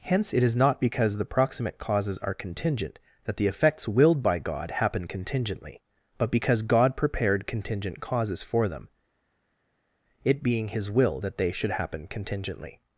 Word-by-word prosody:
Hence 200 +3 +2
it 125 - +4
is 120 -1 +3
not 135 +2 +4
because 115 -4 +2
the 105 - -2
proximate 130 -3 0
causes 100 -3 -1
are 100 - -3
contingent 105 - -4 0.3
that - - -5
the 100 - +2
effects 155 +11 +2
willed 140 +6 +6
by 85 - +2
God - - -6
happen 85 - -1
contingently, 100 +3 -5 0.4
but - - 0
because 120 -1 +2
God 120 +4 +4
prepared 105 -9 0
contingent 100 -5 -5
causes 115 -7 -1
for 115 -2 +1
them, 85 - -10 1.3
it 140 +2 +2
being 115 -3 0
His 100 -1 -4
will 125 +1 +3
that 100 -2 -6
they 85 - 0
should - - -2
happen 80 0 -5
contingently. 100 -2 -8
110 Hz, 160 wpm, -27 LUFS, 100-130 Hz, 1.3 s, willed